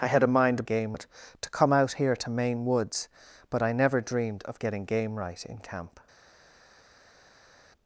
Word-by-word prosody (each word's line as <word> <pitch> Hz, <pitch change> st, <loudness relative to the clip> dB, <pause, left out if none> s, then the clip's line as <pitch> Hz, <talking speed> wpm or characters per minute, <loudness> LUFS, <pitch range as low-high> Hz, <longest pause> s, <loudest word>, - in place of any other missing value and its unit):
I -, -, +2 dB
had 135 Hz, +1 st, +4 dB
a -, -, +7 dB
mind 125 Hz, -1 st, +5 dB
to 125 Hz, -, -3 dB
game 110 Hz, -1 st, -2 dB
it 110 Hz, -, -11 dB, 0.3 s
to -, -, -6 dB
come 155 Hz, -3 st, +4 dB
out 135 Hz, -2 st, +5 dB
here 135 Hz, -4 st, +1 dB
to 120 Hz, -, -6 dB
Maine 120 Hz, 0 st, -1 dB
woods, 125 Hz, -5 st, 0 dB, 0.4 s
but 125 Hz, -2 st, -1 dB
I 115 Hz, -, +2 dB
never 130 Hz, +1 st, +3 dB
dreamed 115 Hz, -4 st, -4 dB
of -, -, -12 dB
getting 105 Hz, -4 st, -4 dB
game 110 Hz, +2 st, -2 dB
right 90 Hz, -5 st, -8 dB
in -, -, -14 dB
camp." -, -, -13 dB
120 Hz, 185 wpm, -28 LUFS, 110-130 Hz, 0.4 s, a